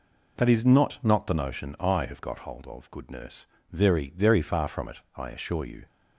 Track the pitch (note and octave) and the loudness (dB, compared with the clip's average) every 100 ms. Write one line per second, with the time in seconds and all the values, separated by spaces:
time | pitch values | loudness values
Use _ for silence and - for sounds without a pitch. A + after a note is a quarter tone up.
0 | _ _ _ - A#2+ A2+ B2 C3+ - - | _ _ _ 0 4 6 6 6 4 0
1 | A2 G#2+ - E2 C2+ - C#2+ D2 F2+ F#2 | 0 0 2 -2 -2 -6 -10 -4 0 0
2 | B1 C2+ - A#1 - A#1 - A#1 - - | -2 -8 -10 -10 -12 -14 -14 -16 -14 -16
3 | A#1+ C2 A#1 - - _ _ E2 G2 E2+ | -12 -14 -14 -16 -20 _ _ 2 4 4
4 | C#2 F2 G#2 G#2+ D2+ E2+ D2 - A1+ - | -2 0 4 4 2 -2 -2 -6 -8 -12
5 | _ - B1+ A#1 - E2 B1 A1 - _ | _ -12 -10 -10 -6 -4 -6 -12 -20 _
6 | _ | _